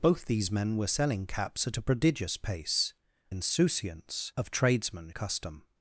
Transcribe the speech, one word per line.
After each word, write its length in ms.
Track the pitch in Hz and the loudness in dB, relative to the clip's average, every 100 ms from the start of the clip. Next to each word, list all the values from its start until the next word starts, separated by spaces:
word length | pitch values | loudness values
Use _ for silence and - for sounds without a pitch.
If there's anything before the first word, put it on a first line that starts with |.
Both 240 | 165 175 | 6 4
these 260 | - 110 92 | 2 0 2
men 260 | 101 107 110 | 0 0 0
were 100 | 101 | 0
selling 400 | - 147 104 95 | 0 0 0 -4
caps 400 | - 98 - - | -4 -4 -2 -4
at 100 | 113 | -2
a 40 | |
prodigious 540 | - 123 156 147 87 | 0 4 4 2 -6
pace, 580 | - - 87 76 - - _ _ _ _ | -4 -6 -6 -2 0 -2 _ _ _ _
insouciance 1040 | 92 - - 175 - 98 82 - - - - | -6 -2 4 4 2 -6 -8 -10 -10 -6 -6
of 140 | - | -4
tradesmen 640 | - 127 123 - 90 82 | 2 4 4 0 -8 -12
custom. 560 | - 101 - 85 76 _ _ | -8 -4 -4 -6 -12 _ _